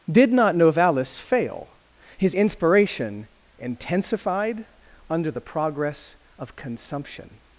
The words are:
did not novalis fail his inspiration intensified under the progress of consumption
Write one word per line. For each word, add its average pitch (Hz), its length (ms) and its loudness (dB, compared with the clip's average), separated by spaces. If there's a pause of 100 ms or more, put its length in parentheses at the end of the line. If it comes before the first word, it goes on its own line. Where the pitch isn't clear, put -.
did 226 220 6
not 226 240 4
novalis 165 640 4
fail 107 520 -4 (460)
his 185 180 0
inspiration 175 920 0 (300)
intensified 202 1080 -4 (440)
under 160 220 -2
the 120 100 -8
progress 147 760 -6 (200)
of - 180 -14
consumption - 840 -12 (180)